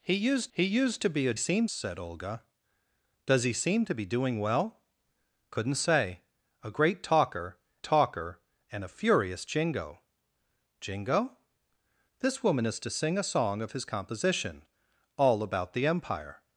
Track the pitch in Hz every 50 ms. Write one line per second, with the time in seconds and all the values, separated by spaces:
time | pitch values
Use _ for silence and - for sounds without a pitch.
0 | _ - 185 202 208 254 277 254 - - _ - 175 190 202 247 269 254 214 -
1 | - 196 147 151 135 127 117 117 - - 175 220 233 214 - - - 101 90 92
2 | 87 85 82 80 87 98 110 117 _ _ _ _ _ _ _ _ _ _ _ _
3 | _ _ _ _ _ - 135 127 117 127 110 - - 165 196 233 226 - 135 113
4 | 104 90 117 123 131 131 120 107 104 104 113 139 190 220 - _ _ _ _ _
5 | _ _ _ _ _ _ _ _ _ _ - 117 107 131 143 - - - 165 147
6 | 113 92 87 - _ _ _ _ _ _ _ _ - 110 107 - 151 165 175 175
7 | - - 170 160 135 - - 87 85 90 - _ _ _ _ _ - - 156 151
8 | 131 - - - 80 85 90 _ _ _ _ _ _ _ - 104 95 92 - -
9 | - 226 214 143 98 92 92 - - - - 151 160 170 143 104 82 73 73 -
10 | _ _ _ _ _ _ _ _ _ _ _ _ _ _ _ _ - - 95 101
11 | 101 101 139 196 240 262 - _ _ _ _ _ _ _ _ _ _ _ _ _
12 | _ _ _ _ - 262 262 - - 214 151 127 113 113 104 - - 120 - -
13 | - 156 175 202 190 - - 156 120 101 101 107 110 107 - 135 - - - 104
14 | 92 - 113 107 - 185 175 - - 98 78 73 _ _ _ _ _ _ _ _
15 | _ _ _ - 139 131 117 104 107 95 101 92 90 - - 127 131 151 170 180
16 | - - 98 80 76 73 - - _ _ _